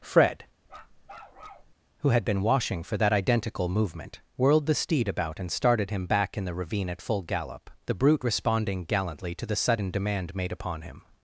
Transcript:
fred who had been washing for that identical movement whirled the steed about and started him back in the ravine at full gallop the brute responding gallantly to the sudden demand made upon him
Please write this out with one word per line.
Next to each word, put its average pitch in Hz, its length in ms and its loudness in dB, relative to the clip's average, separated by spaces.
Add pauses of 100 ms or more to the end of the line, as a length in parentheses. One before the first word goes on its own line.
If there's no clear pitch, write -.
fred - 440 4 (1500)
who 143 100 2
had 117 160 4
been 98 180 0
washing 107 400 0
for - 140 -4
that 104 160 4
identical 104 560 2
movement 90 520 -2 (160)
whirled 143 300 4
the 151 80 2
steed 131 320 0
about 85 320 -2
and 90 120 -4
started 110 400 2
him 95 180 -2
back 101 300 0
in 101 80 -2
the 90 100 -2
ravine 90 340 -2
at 87 140 -6
full 101 220 -2
gallop 82 480 -6 (160)
the 120 80 -2
brute 131 320 4
responding 110 600 0
gallantly 90 500 -2
to 117 120 -6
the 107 100 0
sudden 107 340 0
demand 98 440 -2
made 90 180 -2
upon 82 300 -6
him - 200 -14 (240)